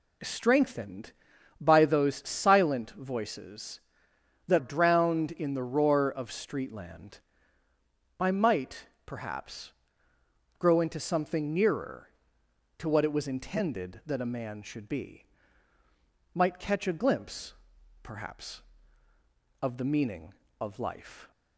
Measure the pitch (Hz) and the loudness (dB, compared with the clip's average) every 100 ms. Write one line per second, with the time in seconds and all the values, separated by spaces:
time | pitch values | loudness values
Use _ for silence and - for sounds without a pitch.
0 | _ _ - - 226 269 262 - 101 92 | _ _ -12 -2 4 4 4 -2 -10 -12
1 | - _ _ _ _ _ 143 156 156 151 | -16 _ _ _ _ _ 8 8 8 6
2 | 143 - - - 202 196 165 131 110 - | 2 0 -10 0 6 6 6 0 -6 -12
3 | 135 120 104 - 92 104 - - _ _ | -6 -4 -6 -10 -14 -14 -16 -16 _ _
4 | _ _ _ _ - 175 123 143 170 170 | _ _ _ _ 2 2 2 2 4 6
5 | 170 165 160 160 147 135 123 139 147 143 | 4 2 -2 -4 -4 -4 -2 2 4 4
6 | 139 - 120 - - 143 131 107 87 82 | 2 -2 -10 -10 -8 -6 -6 -8 -12 -14
7 | 101 - _ _ _ _ _ _ _ _ | -18 -20 _ _ _ _ _ _ _ _
8 | _ _ 185 190 226 180 131 - - _ | _ _ -2 2 4 2 -2 -14 -20 _
9 | - 120 120 67 - - - _ _ _ | -12 -10 -8 -8 -10 -18 -18 _ _ _
10 | _ _ _ _ _ _ 175 170 160 151 | _ _ _ _ _ _ 4 4 2 -4
11 | - 165 151 165 147 160 214 127 71 64 | -2 -2 -2 -4 -2 2 2 2 -6 -12
12 | - _ _ _ _ _ _ _ 165 151 | -18 _ _ _ _ _ _ _ 2 2
13 | 151 147 139 131 - 196 190 101 92 98 | 2 0 -2 -6 -4 -2 -2 -4 -8 -12
14 | - 135 120 120 110 104 104 120 104 139 | -6 -4 -4 -4 -8 -10 -12 -14 -6 -6
15 | 95 - _ _ _ _ _ _ _ _ | -6 -16 _ _ _ _ _ _ _ _
16 | _ _ _ 170 185 - - 202 190 160 | _ _ _ 0 0 0 -4 -2 -2 0
17 | 254 135 101 - - - _ _ - - | 0 0 -4 -14 -14 -20 _ _ -20 -20
18 | - 104 98 - - - - _ _ _ | -16 -12 -12 -12 -16 -18 -20 _ _ _
19 | _ _ _ _ _ _ 135 120 131 147 | _ _ _ _ _ _ -6 -4 -2 0
20 | 131 87 80 - _ _ 110 98 107 - | -2 -4 -14 -20 _ _ -8 -4 -6 -6
21 | - - - _ _ | -18 -20 -20 _ _